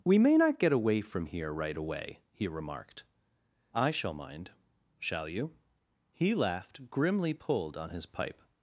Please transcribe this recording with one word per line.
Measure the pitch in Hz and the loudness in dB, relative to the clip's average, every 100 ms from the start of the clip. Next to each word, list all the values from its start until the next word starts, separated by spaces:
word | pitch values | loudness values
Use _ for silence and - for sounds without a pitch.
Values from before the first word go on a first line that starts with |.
"We | 175 202 | 6 6
may | 254 320 | 8 6
not | 320 294 | 6 4
get | 170 | 2
away | 135 110 107 | 4 4 2
from | 101 92 80 | 0 -6 -4
here | 87 78 | -4 -4
right | 78 78 78 | -4 -4 -4
away," | 78 73 76 - _ | -6 -6 -8 -14 _
he | _ 95 | _ -6
remarked. | 80 76 73 - - - _ _ _ _ _ _ | -4 -8 -10 -12 -20 -20 _ _ _ _ _ _
"I | 113 135 | 0 0
shall | - 98 | 0 -4
mind. | 76 69 76 92 _ _ _ _ _ | -6 -12 -12 -14 _ _ _ _ _
Shall | - 85 78 | -6 -6 -4
you?" | 90 156 _ _ _ _ _ _ | -6 -6 _ _ _ _ _ _
He | _ 180 | _ 0
laughed | 220 101 90 - - 127 | 2 0 0 -8 -18 -6
grimly | 139 165 202 170 | -2 0 2 0
pulled | 151 - 123 78 78 | -2 -2 -2 -2 -8
on | 82 | -8
his | 85 - | -8 -8
pipe. | - - - _ _ | -6 -6 -8 _ _